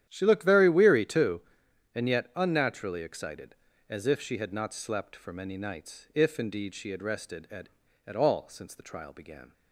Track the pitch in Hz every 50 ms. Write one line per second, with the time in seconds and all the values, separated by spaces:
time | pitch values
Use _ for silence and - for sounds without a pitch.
0 | _ _ - - 185 214 214 - - 185 196 202 190 180 160 175 214 208 160 113
1 | 101 - - 160 147 101 87 85 _ _ _ _ _ _ _ _ _ _ _ 120
2 | 120 123 123 120 117 - _ 175 185 185 165 156 139 120 - - - 98 87 85
3 | 82 82 - - - 80 76 71 - - _ _ _ _ _ _ _ _ 110 104
4 | 101 131 147 - - - 127 101 110 95 95 107 107 101 - - - - 110 101
5 | - _ - - _ - 87 90 95 95 95 92 101 104 92 78 _ - - -
6 | _ _ _ 151 156 151 - - 117 107 104 104 101 98 - - - 104 95 90
7 | 98 107 110 101 - _ 90 82 78 _ 107 92 85 _ _ _ _ _ _ _
8 | _ 113 101 110 143 151 110 78 - _ - - 95 - - - - - - 85
9 | 78 71 69 - 82 82 78 67 62 62 _ _ _ _